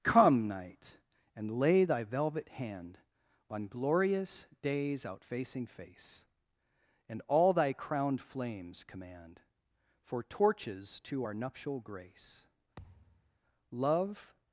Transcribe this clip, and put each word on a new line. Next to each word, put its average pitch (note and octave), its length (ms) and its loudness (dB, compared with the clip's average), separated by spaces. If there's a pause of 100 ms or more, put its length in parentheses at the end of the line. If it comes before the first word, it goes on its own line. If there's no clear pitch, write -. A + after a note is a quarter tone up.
Come, C#3+ 440 8
Night, F#2 500 -10 (380)
and G#2+ 160 -6
lay D#3 340 6
thy C3 180 0
velvet D3 460 -4
hand F#2 500 -10 (500)
On G#2+ 180 -6
glorious F#3 800 0 (160)
Day's C#3+ 420 -2
outfacing A#2+ 680 -8
face; - 560 -18 (840)
And A2 200 -8
all F3 260 6
thy D3+ 200 2
crowned C#3 460 -2
flames G#2 640 -8
command, F2+ 600 -16 (580)
For A#2+ 220 -6
torches A2 760 0
to C3+ 220 -4
our A2 120 -4
nuptial C3 480 -6
grace! - 680 -16 (1200)
Love D#3+ 640 -2 (180)